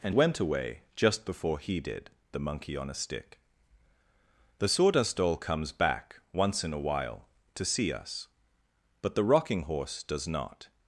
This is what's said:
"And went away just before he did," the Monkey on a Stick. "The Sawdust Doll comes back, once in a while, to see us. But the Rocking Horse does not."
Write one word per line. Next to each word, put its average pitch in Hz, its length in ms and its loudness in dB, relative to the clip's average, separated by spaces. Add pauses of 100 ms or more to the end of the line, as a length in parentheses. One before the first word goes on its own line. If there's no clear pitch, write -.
"And 98 120 -2
went 147 300 4
away 67 440 0 (120)
just 107 300 4
before 82 340 -2
he 90 220 -4
did," 60 280 -8 (220)
the 69 80 -6
Monkey 73 360 -6
on 69 140 -6
a 67 40 -10
Stick. - 440 -8 (1200)
"The 101 100 0
Sawdust 175 480 4
Doll 87 200 2
comes 78 360 -2
back, - 480 0 (120)
once 98 320 0
in 80 100 -4
a 73 60 -4
while, 69 480 -4 (260)
to 156 100 -6
see 104 280 0
us. - 360 -10 (760)
But - 140 -2
the 107 80 4
Rocking 120 400 4
Horse 73 380 -6
does 76 260 -6
not." 71 400 -6 (200)